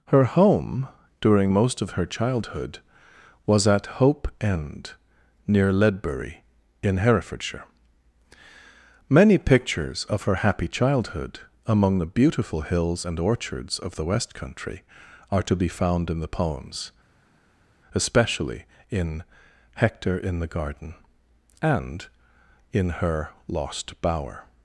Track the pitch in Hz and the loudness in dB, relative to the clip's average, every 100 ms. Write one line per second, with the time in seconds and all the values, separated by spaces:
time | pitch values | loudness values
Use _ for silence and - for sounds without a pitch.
0 | - 139 127 165 202 113 58 120 131 - | 4 4 4 6 6 4 0 -6 -6 -12
1 | _ _ 110 104 95 98 123 - 101 - | _ _ 4 6 6 4 2 0 -6 -4
2 | 87 - 117 127 101 78 64 - _ _ | -4 -2 -2 -2 -6 -8 -8 -12 _ _
3 | - - - _ - 107 104 101 - - | -20 -20 -20 _ 2 4 4 2 0 2
4 | 131 147 - - 107 90 73 69 - - | 2 4 -6 -4 -2 -2 -4 -12 -18 -20
5 | _ _ _ _ - 101 98 95 107 95 | _ _ _ _ 0 4 4 4 2 2
6 | 80 65 60 - _ _ _ _ 104 95 | -6 -6 -8 -14 _ _ _ _ -2 2
7 | 113 107 - - - - - _ _ _ | 2 2 0 -10 -10 -12 -18 _ _ _
8 | _ _ _ - - - - - _ _ | _ _ _ -20 -20 -20 -20 -20 _ _
9 | _ 139 214 180 - 127 - - 69 64 | _ 6 8 6 6 4 4 -6 -6 -8
10 | - 104 - 92 107 - 85 - 127 139 | -4 -2 0 0 0 0 -6 0 0 0
11 | 101 80 67 - - _ - 107 98 95 | -2 -8 -10 -14 -20 _ 0 2 4 2
12 | 82 113 143 147 - 82 76 87 85 87 | 0 2 2 2 -4 -6 -2 0 0 -4
13 | 87 82 87 120 - 64 64 - - - | -6 -2 -2 -2 -6 -10 -10 -10 -10 -6
14 | 80 104 - - - - - - _ - | -2 -2 -4 -12 -14 -12 -12 -12 _ -20
15 | - - - 98 - 90 95 - 90 87 | -20 -20 -4 -2 0 0 0 0 0 0
16 | 85 82 78 - 85 67 - - - _ | -2 -4 -6 -4 -4 -4 -10 -14 -14 _
17 | _ _ _ _ _ _ _ _ _ 98 | _ _ _ _ _ _ _ _ _ -4
18 | - 123 110 - 71 57 - _ _ 98 | 2 2 2 -2 -6 -8 -16 _ _ -4
19 | 85 80 - _ _ _ _ - 113 - | -4 -6 -14 _ _ _ _ -2 -2 0
20 | 98 90 95 85 82 87 73 73 80 - | -4 -2 -2 -4 -6 -6 -8 -10 -16 -18
21 | _ _ _ _ _ _ 160 120 64 - | _ _ _ _ _ _ -2 0 -4 -12
22 | - _ _ _ _ _ _ 107 90 - | -14 _ _ _ _ _ _ -2 -2 -2
23 | 87 80 73 - - 82 69 - - - | -2 -2 -6 -12 -8 -6 -6 -8 -14 -4
24 | 87 82 65 50 - _ | -2 -2 -6 -14 -20 _